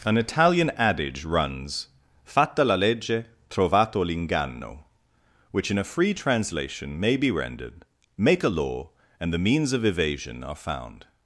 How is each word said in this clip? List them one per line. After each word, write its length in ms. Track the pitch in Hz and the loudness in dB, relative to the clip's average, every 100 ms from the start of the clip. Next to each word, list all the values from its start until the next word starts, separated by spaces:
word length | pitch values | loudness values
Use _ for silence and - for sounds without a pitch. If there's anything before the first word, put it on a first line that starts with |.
An 140 | 110 110 | 2 0
Italian 540 | 113 156 170 175 165 | 0 4 4 6 2
adage 520 | - 117 78 71 65 | 2 0 2 -4 -6
runs: 640 | 80 82 71 65 71 - - _ _ _ | 0 0 0 -4 -10 -12 -12 _ _ _
Fatta 400 | - - 151 - | -2 2 2 2
la 100 | 131 | 2
legge 540 | 92 104 117 - 113 113 _ _ | 4 2 0 -2 -4 -6 _ _
trovato 520 | - 92 98 110 104 | 0 4 4 4 0
l'inganno, 800 | 87 85 82 85 69 62 58 76 _ _ _ _ _ _ _ | -2 -2 -2 -2 -2 -8 -14 -16 _ _ _ _ _ _ _
which 180 | 98 - | -4 0
in 80 | 101 | -2
a 60 | |
free 320 | 95 - 196 | -2 0 0
translation 840 | 196 143 117 104 80 67 - 71 73 | 0 0 0 0 -4 -6 -8 -10 -2
may 180 | 107 131 | 0 2
be 120 | 135 | 0
rendered: 560 | 82 62 62 60 - _ _ _ - | 0 -4 -10 -14 -16 _ _ _ 0
Make 260 | 113 180 | 2 4
a 60 | 151 | 2
law 400 | 80 67 62 - _ _ _ | 0 -2 -4 -10 _ _ _
and 120 | 85 | -4
the 60 | 85 | 0
means 360 | 98 147 143 | 2 2 2
of 120 | 127 | 0
evasion 580 | 110 87 78 69 62 60 | 0 0 -2 -2 -8 -12
are 120 | 64 | -12
found. 500 | 76 - 73 60 50 - _ | -10 -8 -8 -10 -18 -20 _